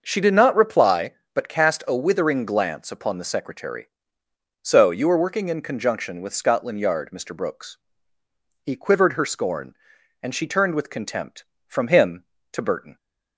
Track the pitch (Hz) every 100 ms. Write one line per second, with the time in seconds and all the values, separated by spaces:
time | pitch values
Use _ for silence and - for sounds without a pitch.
0 | - 202 196 190 247 214 214 - 107 87
1 | 98 _ _ - - 160 160 - - 127
2 | 156 190 156 139 104 104 92 73 - -
3 | 110 90 87 98 - - 71 58 - _
4 | _ _ _ _ _ _ - 139 98 87
5 | 156 170 180 220 185 160 147 131 120 110
6 | - 87 98 - 127 117 123 107 101 80
7 | 71 90 - 87 85 - - - _ _
8 | _ _ _ _ _ _ - 131 - 196
9 | 180 139 139 - 98 80 65 _ _ _
10 | _ _ 127 - 160 190 196 151 - 123
11 | 104 98 76 - _ _ _ - 120 165
12 | 98 87 _ _ _ - 110 87 76 _
13 | _ _ _